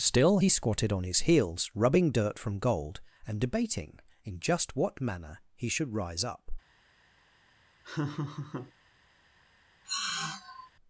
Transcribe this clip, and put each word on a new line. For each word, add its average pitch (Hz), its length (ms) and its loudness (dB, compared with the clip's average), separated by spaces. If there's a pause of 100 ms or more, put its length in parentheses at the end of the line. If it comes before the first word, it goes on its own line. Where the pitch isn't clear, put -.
Still 170 380 4
he 196 120 6
squatted 107 460 2
on 92 120 -2
his 92 160 0
heels, 104 520 4
rubbing 139 380 4
dirt 107 260 2
from 101 220 -4
gold 92 420 -2 (240)
and 107 160 -4
debating 127 580 -2 (240)
in 90 160 -8
just - 360 0
what 160 260 -2
manner 87 400 -6 (140)
he 120 140 -4
should 135 220 -2
rise 90 320 -4
up. - 280 -6 (4000)